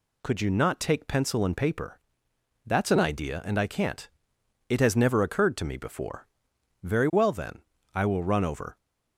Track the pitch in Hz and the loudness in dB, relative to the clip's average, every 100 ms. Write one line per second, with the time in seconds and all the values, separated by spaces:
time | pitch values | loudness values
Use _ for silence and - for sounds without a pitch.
0 | _ _ - 110 104 95 170 147 - 151 | _ _ -4 0 2 2 0 -2 -2 -2
1 | - 135 135 123 95 87 151 165 69 - | 0 -2 0 0 0 0 -2 -4 -10 -12
2 | _ _ _ _ _ _ - 120 - 196 | _ _ _ _ _ _ -2 -2 2 2
3 | 82 76 69 76 95 104 101 - - - | 2 -2 -6 -6 -2 -2 0 -2 -4 -4
4 | - _ _ _ _ _ _ 123 127 104 | -16 _ _ _ _ _ _ 2 4 4
5 | 120 120 98 - 202 120 80 65 - - | 4 4 2 2 0 0 -6 -6 -10 -8
6 | 57 - _ _ _ _ _ _ 87 110 | -8 -10 _ _ _ _ _ _ -2 0
7 | 139 175 214 110 64 - _ _ _ 92 | 2 4 2 0 -8 -12 _ _ _ -2
8 | 101 95 87 104 87 73 50 - _ _ | 0 0 0 0 0 -4 -10 -14 _ _
9 | _ | _